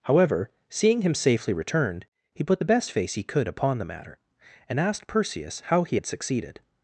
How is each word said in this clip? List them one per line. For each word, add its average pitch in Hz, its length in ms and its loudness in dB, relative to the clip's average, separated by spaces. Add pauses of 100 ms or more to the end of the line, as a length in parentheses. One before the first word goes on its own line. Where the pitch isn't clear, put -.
However, 131 460 4 (200)
seeing 226 320 2
him 175 120 2
safely 117 400 2
returned, 90 520 -2 (280)
he - 100 -8
put 185 180 0
the 165 60 -4
best 233 260 2
face 92 240 -2
he 104 80 -4
could 139 240 -2
upon 135 320 -2
the 98 60 -4
matter - 340 -14 (500)
and 120 100 -2
asked 196 280 -2
Perseus 87 600 -4
how 175 160 4
he 135 140 -2
had 107 140 0
succeeded. - 540 -6 (220)